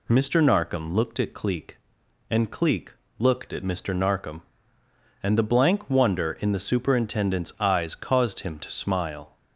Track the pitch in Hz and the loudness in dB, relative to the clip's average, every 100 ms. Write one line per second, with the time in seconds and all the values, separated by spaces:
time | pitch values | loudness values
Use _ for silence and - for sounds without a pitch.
0 | - 120 139 170 147 95 85 82 80 92 | 2 2 2 2 4 4 2 -6 -2 -2
1 | 120 - 113 - 104 87 - - _ _ | 0 -4 -6 -4 -4 -4 -8 -20 _ _
2 | _ _ _ 113 113 - 170 98 - - | _ _ _ -2 -2 0 0 0 -4 -20
3 | _ _ 123 123 - 78 95 90 - 92 | _ _ 0 2 -4 -6 -4 -4 -2 0
4 | 95 95 - 80 _ _ _ _ _ _ | 0 -2 -6 -14 _ _ _ _ _ _
5 | _ _ 101 107 110 123 143 202 - 131 | _ _ 0 0 2 4 4 2 0 2
6 | 120 87 80 80 104 98 - 127 131 127 | 2 2 -2 -2 -2 -2 0 0 2 0
7 | 113 110 101 92 82 - 104 92 82 - | 0 -2 0 -2 -4 -2 0 0 -2 -8
8 | - 131 120 - 92 76 - - - 92 | 0 0 0 -4 -8 -8 -6 -4 -2 -2
9 | 82 73 76 _ _ | -2 -8 -14 _ _